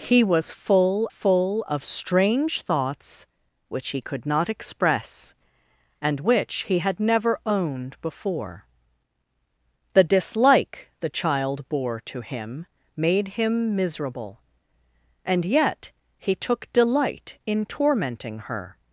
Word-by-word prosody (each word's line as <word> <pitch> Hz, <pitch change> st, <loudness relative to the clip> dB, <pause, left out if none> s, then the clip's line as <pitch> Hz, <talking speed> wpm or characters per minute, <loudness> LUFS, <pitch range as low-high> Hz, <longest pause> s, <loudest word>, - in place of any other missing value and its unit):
He 245 Hz, -1 st, +6 dB
was 170 Hz, -6 st, +2 dB
full 195 Hz, +2 st, +2 dB
full 195 Hz, +2 st, +1 dB
of 145 Hz, -2 st, -3 dB
strange 220 Hz, -, +2 dB
thoughts, 135 Hz, -1 st, -3 dB, 0.4 s
which 130 Hz, -, -3 dB
he 135 Hz, -, -3 dB
could 130 Hz, 0 st, -8 dB
not 150 Hz, +5 st, +1 dB
express, 220 Hz, -, -2 dB, 0.7 s
and 145 Hz, -1 st, -1 dB
which 235 Hz, +5 st, +2 dB
he 185 Hz, -3 st, +1 dB
had 195 Hz, +3 st, -1 dB
never 230 Hz, +1 st, +2 dB
owned 145 Hz, -, -3 dB
before. 155 Hz, -, -6 dB, 1.3 s
The 190 Hz, -, +9 dB
dislike 220 Hz, -, +3 dB
the -, -, -3 dB
child 140 Hz, -4 st, -1 dB
bore 125 Hz, -6 st, -3 dB
to 125 Hz, +1 st, -8 dB
him 125 Hz, +7 st, -9 dB, 0.3 s
made 185 Hz, +5 st, +1 dB
him 225 Hz, 0 st, 0 dB
miserable, 140 Hz, -, -4 dB, 0.9 s
and 180 Hz, -2 st, +1 dB
yet 285 Hz, -, +1 dB, 0.3 s
he 195 Hz, -2 st, -1 dB
took 240 Hz, +4 st, -2 dB
delight 245 Hz, +4 st, +2 dB
in 215 Hz, 0 st, -1 dB
tormenting 135 Hz, -, -1 dB
her. 95 Hz, -4 st, -9 dB
180 Hz, 115 wpm, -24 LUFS, 135-220 Hz, 1.3 s, The